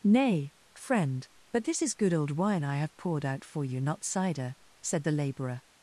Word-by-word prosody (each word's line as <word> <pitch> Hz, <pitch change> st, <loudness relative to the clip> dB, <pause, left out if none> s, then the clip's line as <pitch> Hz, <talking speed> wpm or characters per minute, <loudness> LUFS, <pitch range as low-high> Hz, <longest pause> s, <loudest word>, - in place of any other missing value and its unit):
"Nay, 205 Hz, -, +6 dB, 0.2 s
friend, 145 Hz, -, 0 dB, 0.2 s
but 235 Hz, -2 st, +1 dB
this 330 Hz, 0 st, +1 dB
is 315 Hz, -9 st, +2 dB
good 200 Hz, -4 st, +3 dB
old 150 Hz, -3 st, +2 dB
wine 185 Hz, +2 st, +2 dB
I 140 Hz, 0 st, -1 dB
have 155 Hz, +1 st, -2 dB
poured 160 Hz, -6 st, -2 dB
out 135 Hz, 0 st, -3 dB
for 150 Hz, -, -4 dB
you; 130 Hz, -1 st, -3 dB
not 150 Hz, +4 st, -1 dB
cider," 155 Hz, -10 st, -1 dB, 0.3 s
said 170 Hz, -5 st, 0 dB
the 160 Hz, -, +2 dB
labourer. 135 Hz, -4 st, -2 dB
155 Hz, 195 wpm, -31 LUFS, 140-195 Hz, 0.3 s, Nay